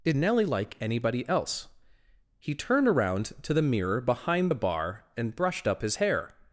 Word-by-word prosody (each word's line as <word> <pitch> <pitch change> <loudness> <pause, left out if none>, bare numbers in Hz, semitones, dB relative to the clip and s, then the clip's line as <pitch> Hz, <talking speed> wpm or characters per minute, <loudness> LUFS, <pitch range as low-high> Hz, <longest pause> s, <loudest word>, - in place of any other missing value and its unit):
Did 160 -4 +2
Nellie 215 +10 +4
like 100 - -3
anybody 115 +2 -1
else? - - -1 0.7
He 150 - -5
turned 260 - +2
around 100 - +2
to 155 - -1
the 160 0 +4
mirror 110 -5 +1
behind 170 +8 +1
the - - +3
bar 90 - -3
and 115 -1 -3
brushed 180 +4 -1
up - - 0
his 105 -1 0
hair! 205 0 0
125 Hz, 175 wpm, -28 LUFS, 110-175 Hz, 0.7 s, Nellie